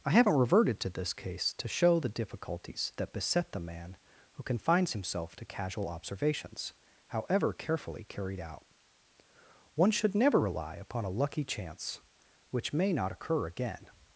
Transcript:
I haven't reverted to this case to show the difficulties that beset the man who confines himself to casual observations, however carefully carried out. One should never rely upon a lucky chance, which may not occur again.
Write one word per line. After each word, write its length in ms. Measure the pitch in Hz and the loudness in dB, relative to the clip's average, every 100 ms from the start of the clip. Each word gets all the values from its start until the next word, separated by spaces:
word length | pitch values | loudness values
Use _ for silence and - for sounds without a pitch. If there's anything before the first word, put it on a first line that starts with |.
I 60 | - | 6
haven't 280 | 185 226 147 | 6 8 6
reverted 420 | 123 190 185 - | 6 6 6 2
to 100 | 95 | -2
this 240 | - 90 | -4 -6
case 400 | - 92 92 - | -6 -6 -4 -4
to 140 | - - | -4 -6
show 320 | - 175 170 | 2 4 4
the 100 | 135 | 0
difficulties 840 | 104 110 - - 87 - - - - | -4 -6 -6 -6 -8 -8 -8 -8 -4
that 160 | 95 | -6
beset 380 | 107 - 175 - | -4 -2 -2 -2
the 80 | 98 | -6
man 380 | 85 85 87 95 _ - _ | -6 -8 -12 -14 _ -20 _
who 100 | - | -12
confines 500 | - 120 - 175 185 | -4 -2 4 4 2
himself 440 | 107 95 87 82 - | -2 -4 -4 -6 -10
to 80 | |
casual 440 | - - 95 107 87 | -12 -6 -6 -4 -4
observations, 840 | 85 - 98 151 147 - - - _ _ _ _ | -6 -8 0 0 0 -8 -10 -12 _ _ _ _
however 440 | 113 - 190 139 | -6 0 2 2
carefully 520 | - - 160 - 78 | 0 -2 -2 -2 -10
carried 360 | - - 95 95 | -8 -6 -4 -4
out. 240 | 82 78 _ _ _ _ _ _ _ _ - - _ | -8 -10 _ _ _ _ _ _ _ _ -20 -20 _
One 160 | - 196 | 2 4
should 240 | 214 208 | 4 2
never 260 | 202 262 220 | 4 4 4
rely 380 | 104 85 78 | 2 -2 -6
upon 280 | 82 92 120 | -10 -6 -4
a 60 | 101 | -2
lucky 340 | 98 143 - | 0 0 -2
chance, 580 | 139 - 87 - - - _ _ _ _ _ | -4 -6 -8 -10 -12 -12 _ _ _ _ _
which 220 | 123 - | -4 -2
may 200 | 147 196 | 0 2
not 180 | 156 95 | 2 0
occur 360 | 95 - 160 82 | -4 -2 0 0
again. 400 | - 123 87 - - _ | -2 -4 -4 -14 -20 _